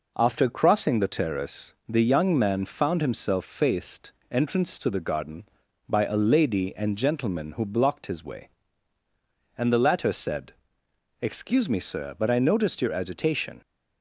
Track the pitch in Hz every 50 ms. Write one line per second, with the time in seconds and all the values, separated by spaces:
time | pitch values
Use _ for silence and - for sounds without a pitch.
0 | _ _ _ - 113 123 - - 135 120 - - - 165 208 208 - 156 127 110
1 | 98 - - - 90 82 76 69 71 - - - - - _ _ _ - 113 113
2 | 117 117 127 151 180 190 175 135 110 101 98 95 98 - - - 147 147 175 170
3 | 151 131 113 - - - 98 95 - - - - 151 135 101 90 - - - -
4 | - - _ _ _ _ - 123 151 143 - 185 180 - - - - 123 98 95
5 | 82 87 82 76 76 73 78 82 104 _ _ _ _ _ _ _ _ - 110 104
6 | 107 - 107 107 107 110 135 165 160 127 104 98 92 95 - - 107 107 101 101
7 | 120 143 160 151 131 107 90 80 76 78 73 - 113 101 104 113 127 139 143 -
8 | - - 92 78 82 69 57 52 50 _ _ _ _ _ _ _ _ _ _ _
9 | _ _ _ _ _ _ _ _ _ _ _ - 120 120 120 117 123 147 175 175
10 | - 113 90 - - - 76 71 65 - _ _ _ _ _ _ _ _ _ _
11 | _ _ _ _ - 113 - - - - 240 269 226 170 113 92 - - - 80
12 | 71 71 71 - 110 110 120 123 127 147 202 220 226 185 - - 135 104 78 92
13 | 90 90 90 - - 160 156 - - - - - _ _ _ _ _ _ _ _